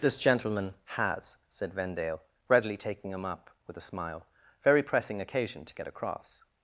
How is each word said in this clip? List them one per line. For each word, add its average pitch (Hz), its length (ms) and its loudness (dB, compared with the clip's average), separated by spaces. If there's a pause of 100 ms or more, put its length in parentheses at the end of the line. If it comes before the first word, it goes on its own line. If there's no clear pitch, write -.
This 139 160 2
gentleman'', 107 560 2 (240)
Has,' 98 400 -2 (100)
said 92 280 -8
Vendale, 87 480 -4 (240)
readily 110 280 4
taking 101 360 -8
him 92 120 -6
up 90 280 -8 (160)
with 85 100 -12
a 85 100 -12
smile,' 82 380 -8 (380)
very 143 180 8
pressing 117 400 0
occasion 98 460 -4
to - 80 -16
get - 140 -8
across. - 540 -8 (220)